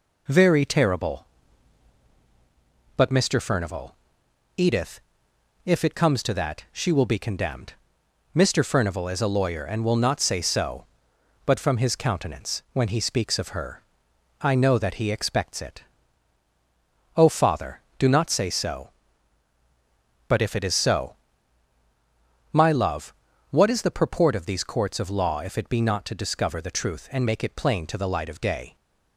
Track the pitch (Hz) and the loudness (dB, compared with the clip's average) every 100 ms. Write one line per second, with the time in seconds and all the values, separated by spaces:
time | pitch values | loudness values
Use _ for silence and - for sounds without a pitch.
0 | _ _ - 143 185 151 139 160 110 90 | _ _ 0 4 6 6 2 2 2 2
1 | 85 69 _ _ _ _ _ _ _ _ | -4 -6 _ _ _ _ _ _ _ _
2 | _ _ _ _ _ _ _ _ _ - | _ _ _ _ _ _ _ _ _ 0
3 | 127 131 - 127 - 98 85 80 - _ | 2 2 2 -2 0 -2 -2 -8 -12 _
4 | _ _ _ _ _ - 180 98 80 - | _ _ _ _ _ 0 2 2 -4 -12
5 | _ _ _ _ _ _ - 175 160 - | _ _ _ _ _ _ -2 0 0 2
6 | 165 135 - 92 78 78 - - - 147 | 2 2 -2 -4 -4 -8 -16 -4 0 2
7 | 120 110 - 92 90 65 - - _ _ | 2 0 -2 -4 -4 -6 -16 -20 _ _
8 | _ _ _ 147 190 - 131 143 104 92 | _ _ _ 2 2 2 2 2 2 -2
9 | 90 92 110 101 92 80 73 110 113 117 | -4 -2 0 0 0 -4 -6 -2 0 2
10 | 120 143 - 95 - - 76 64 - _ | 2 0 -2 -2 -2 -2 -2 -6 -16 _
11 | _ _ _ _ - 135 151 120 123 - | _ _ _ _ 0 0 2 0 0 -2
12 | 135 92 82 69 - - _ 135 113 110 | -2 -4 -6 -10 -8 -8 _ -2 -2 -2
13 | - 123 107 - 90 92 69 - _ _ | -2 -2 -2 -4 -4 -8 -10 -12 _ _
14 | _ _ _ _ 147 131 131 120 98 - | _ _ _ _ 0 4 4 4 0 -2
15 | 107 104 - 110 - - 67 - _ _ | -4 -2 -2 -2 -4 -10 -12 -14 _ _
16 | _ _ _ _ _ _ _ _ _ _ | _ _ _ _ _ _ _ _ _ _
17 | _ - 160 - 113 78 67 - _ _ | _ 4 4 6 2 2 -6 -14 _ _
18 | 131 139 165 - 95 - - 67 65 _ | 4 4 2 -2 -2 -2 -6 -8 -14 _
19 | _ _ _ _ _ _ _ _ _ _ | _ _ _ _ _ _ _ _ _ _
20 | _ _ _ 110 107 104 92 - 135 90 | _ _ _ 0 2 -2 -2 0 2 0
21 | 65 - _ _ _ _ _ _ _ _ | -2 -12 _ _ _ _ _ _ _ _
22 | _ _ _ _ _ 151 160 143 92 76 | _ _ _ _ _ 4 4 4 0 -2
23 | - _ _ _ _ 139 214 240 - - | -10 _ _ _ _ 4 4 2 -4 -2
24 | 160 - 165 107 82 95 - 127 101 - | -2 2 2 2 -4 -6 -4 -4 -4 -4
25 | 95 101 87 76 90 - 98 117 113 104 | -4 0 0 -2 -6 -6 -2 0 0 -2
26 | - 104 104 - 90 85 78 - 107 78 | -6 -8 -8 -2 -4 -4 -6 -4 -6 -6
27 | - 131 120 110 117 - 147 101 78 98 | -6 -2 -2 -2 -4 -2 -2 -2 -4 -4
28 | 95 90 80 76 101 71 64 _ _ _ | -2 -2 -6 -4 -4 -4 -8 _ _ _
29 | _ | _